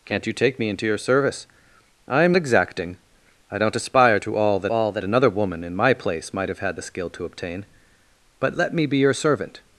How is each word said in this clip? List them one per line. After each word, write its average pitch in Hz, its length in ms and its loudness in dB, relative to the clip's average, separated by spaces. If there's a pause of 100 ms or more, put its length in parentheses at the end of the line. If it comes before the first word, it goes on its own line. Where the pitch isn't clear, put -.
Can't 104 200 -4
you 113 80 -2
take 120 260 0
me 113 100 -2
into 104 160 -4
your 107 120 0
service? 131 500 -2 (600)
I 139 160 2
am 175 140 4
exacting; 92 600 0 (540)
I 101 80 -6
don't 107 180 2
aspire 117 440 4
to 107 160 -6
all 104 240 2
that 98 120 -2
all 113 220 0
that 98 120 -6
another 120 260 2
woman 92 340 -2
in 87 120 -8
my 120 180 2
place 87 400 -4
might 95 160 -4
have 92 100 -8
had 92 180 -6
the 90 80 -12
skill 87 280 -8
to - 140 -10
obtain. 87 400 -10 (720)
But 139 180 -2
let 160 160 -2
me 160 140 0
be 139 120 0
your 135 140 4
servant. 127 480 -2 (180)